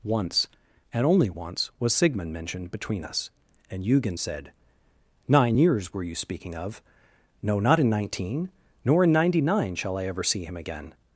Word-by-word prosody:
Once 105 -5 +1 0.5
and 120 +3 +1
only 170 - +5
once 85 0 -4
was 120 -2 +2
Sigmund 100 - +1
mentioned 85 +2 -8
between 100 -8 -6
us, - - -4 0.4
and 95 0 -8
Eugen 120 -7 +2
said: - - -6 0.8
"Nine 125 -4 +5
years, 130 - +3
were 100 - -6
you 85 -1 -7
speaking 85 +1 -7
of? 100 +6 -9 0.6
No 105 0 0
not 155 +10 +5
in 130 -6 +4
nineteen, 110 - -3 0.3
nor 165 +8 +5
in 165 - +6
ninety 165 +1 +4
nine 150 - +1
shall 95 +1 -4
I 95 0 -4
ever 95 -1 -5
see 95 -2 +1
him 90 +1 -10
again." 80 - -10
105 Hz, 170 wpm, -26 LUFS, 90-140 Hz, 0.8 s, in